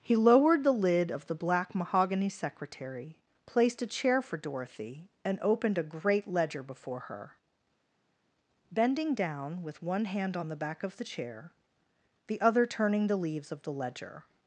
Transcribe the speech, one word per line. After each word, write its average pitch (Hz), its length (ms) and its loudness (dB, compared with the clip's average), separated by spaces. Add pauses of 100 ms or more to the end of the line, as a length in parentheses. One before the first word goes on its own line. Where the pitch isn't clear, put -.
He - 140 4
lowered 269 480 8
the 277 100 4
lid 175 380 2
of 131 160 -6
the 165 80 -2
black 175 400 -2
mahogany 190 540 0
secretary, 139 880 -10 (280)
placed 240 360 2
a 240 60 -4
chair 254 340 0
for - 160 -8
Dorothy 135 720 -10 (140)
and 190 180 -2
opened 220 360 2
a 170 60 0
great 196 440 0
ledger 160 360 -2
before 127 380 -10
her, - 360 -14 (1400)
bending 269 420 0
down, 160 480 -4
with 156 200 -10
one 185 240 -2
hand 190 300 -4
on 165 120 -6
the 156 80 -8
back 151 260 -8
of 190 140 -8
the 240 80 -10
chair, 120 480 -10 (760)
the 214 140 -6
other 226 260 4
turning 208 400 0
the 202 100 2
leaves 156 360 -4
of 147 100 -10
the 156 100 -6
ledger. 139 520 -8 (220)